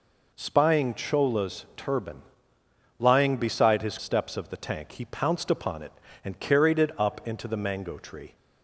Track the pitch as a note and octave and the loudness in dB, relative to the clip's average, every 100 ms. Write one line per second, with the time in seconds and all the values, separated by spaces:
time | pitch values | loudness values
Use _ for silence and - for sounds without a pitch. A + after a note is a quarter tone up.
0 | _ _ _ - - D3 D#3 D#3 C3 A2+ | _ _ _ -16 0 2 4 4 2 -4
1 | - D3 C3+ A2 F#2+ - - - - C3+ | -2 2 2 2 -2 -8 -16 -10 -4 -4
2 | G2 C#2 - _ _ _ _ _ _ _ | -4 -14 -18 _ _ _ _ _ _ _
3 | B2 C3 C#3 C3 A#2 - A2+ G#2+ G#2+ - | 6 6 4 0 -2 4 4 4 0 -6
4 | - A2 - - F2 F#2 - F2 D2+ - | -2 -2 0 -10 -8 -12 -8 -8 -8 -12
5 | A#2+ - D3 E3+ - - - D#2+ D2+ - | -12 -2 -2 -2 -2 -2 -2 -6 -12 -16
6 | - - G2 F#2 - C#3 D#3+ D#3 D3+ - | -20 -12 -12 -10 2 4 4 2 0 2
7 | G#2 - A#2 A2 G#2 G#2+ G2+ G2 F2 D2 | -2 0 -10 -8 -6 -4 -2 -4 -6 -10
8 | - D2+ C#2+ _ _ _ | -12 -14 -16 _ _ _